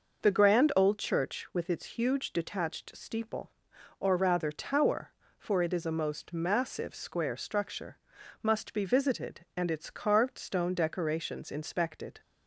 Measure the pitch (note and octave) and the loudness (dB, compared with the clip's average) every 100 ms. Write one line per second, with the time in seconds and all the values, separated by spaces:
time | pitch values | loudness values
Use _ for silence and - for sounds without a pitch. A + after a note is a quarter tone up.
0 | _ _ G#3+ F#3 G3+ A3 D4 - F#3+ G#3+ | _ _ 2 6 6 8 6 6 4 2
1 | - E3 C3 - - F3+ E3+ E3 - - | -2 0 0 -6 -4 -4 -2 -4 -4 -2
2 | A#3+ C4+ - - E3 G3+ D#3+ - - - | 0 0 -2 -4 -4 -4 -4 -4 -14 -18
3 | - A3+ A3+ B2+ - _ _ - - _ | -6 -6 -4 -8 -8 _ _ -20 -20 _
4 | F#3+ F3+ F#3 F3 D3+ - - C#4+ C4+ - | 0 2 4 2 0 -4 -2 2 4 2
5 | - _ _ _ - F#3+ F3 F3 D#3+ D#3+ | -6 _ _ _ -2 2 2 0 0 0
6 | D3+ D3+ - E3+ E3+ A3 C4 - - - | -2 -4 -6 -4 0 0 0 -6 -8 -8
7 | - F3 D3+ A2+ - G#3 G3+ - E2+ - | -6 -2 -2 -4 -2 -2 -2 -8 -12 -14
8 | _ - - - A3 A3 - G#3+ F#3+ C4 | _ -20 -20 -4 0 0 0 -2 2 2
9 | C4+ A#3 B2+ - - - F3 D#3 - - | 2 -2 -4 -8 -10 -4 -2 -2 -6 -6
10 | G#3+ G#3 B3+ - - F#3 F3 F3+ D#3 - | 2 4 2 -4 -4 -2 0 0 0 0
11 | D#3 D#3+ - C3 D3 D3 D3+ - E3+ - | -2 -2 -4 -8 -6 -8 -4 -2 -4 -4
12 | A#2 - _ _ | -12 -12 _ _